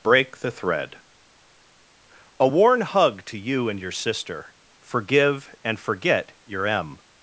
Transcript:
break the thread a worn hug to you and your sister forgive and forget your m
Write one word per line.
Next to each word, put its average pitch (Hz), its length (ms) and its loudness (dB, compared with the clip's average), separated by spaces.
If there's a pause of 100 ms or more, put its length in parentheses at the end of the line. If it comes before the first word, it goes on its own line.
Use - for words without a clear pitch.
break 131 360 2
the 127 120 -6
thread 78 460 -4 (1400)
a 131 80 4
worn 208 380 4
hug 151 420 0
to - 120 -12
you 120 320 -4
and 101 120 -6
your 92 100 -8
sister - 640 -8 (240)
forgive 139 760 0 (100)
and 113 140 -4
forget 107 540 -2 (120)
your 98 220 -6
m 90 340 -4 (220)